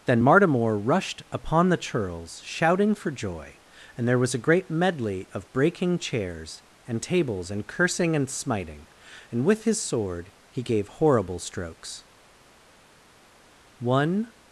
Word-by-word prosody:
Then 120 -3 +4
Martimor 130 - +6
rushed 145 - 0
upon 170 +3 +2
the 170 - +3
churls, 85 - -6
shouting 185 +6 +3
for 200 -4 -6
joy, 100 - -10 0.4
and 120 -1 -1
there 125 0 +4
was 125 +1 +1
a 125 - -4
great 165 +3 +3
medley 140 - -1
of 100 - -10
breaking 170 +6 +1
chairs 90 - -6 0.3
and 115 -1 -4
tables 115 - -1
and 105 +1 -7
cursing 180 -2 +1
and 135 -3 -1
smiting, 90 - -5 0.4
and 120 +1 -2
with 215 +2 +3
his 220 -1 +1
sword 95 -3 -4 0.2
he 130 - -6
gave 110 -4 -1
horrible 110 - +2
strokes. 85 -1 -10 1.8
One 160 - 0
125 Hz, 135 wpm, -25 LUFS, 100-170 Hz, 1.8 s, Martimor